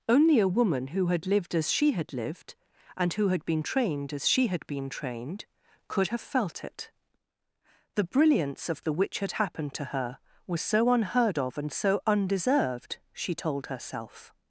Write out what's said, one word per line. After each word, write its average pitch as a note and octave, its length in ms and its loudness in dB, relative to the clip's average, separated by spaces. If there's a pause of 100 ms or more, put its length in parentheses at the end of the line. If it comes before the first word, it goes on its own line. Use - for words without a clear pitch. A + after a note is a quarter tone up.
Only D4 300 8
a G3 80 6
woman F3+ 400 2
who F3 200 0
had F3 200 0
lived F#3+ 260 0
as D#3+ 180 0
she D4 200 2
had F3+ 200 -4
lived B2+ 440 -6 (420)
and F3+ 160 0
who G#3 160 2
had F3+ 160 0
been D#3 180 0
trained D3+ 500 -2
as C#3+ 140 -4
she B3+ 200 2
had F3+ 180 -4
been C#3 240 -6
trained C3 560 -8 (420)
could F#3+ 200 0
have A#3 140 -4
felt - 420 -4
it. - 280 -14 (1040)
The F#3 120 0
brilliance B3+ 600 2
of D#3 140 -4
the D3+ 120 0
which E3 260 -2
had G3 140 -4
happened D#3 420 -4
to C#3+ 100 -6
her C3 320 -4 (300)
was F3 140 -2
so A3+ 280 2
unheard A#3 480 2
of B2+ 200 -2
and D3 140 -4
so G3 360 0
undeserved, G3 920 0 (160)
she - 220 -4
told C#3+ 320 -4
herself. - 680 -10 (160)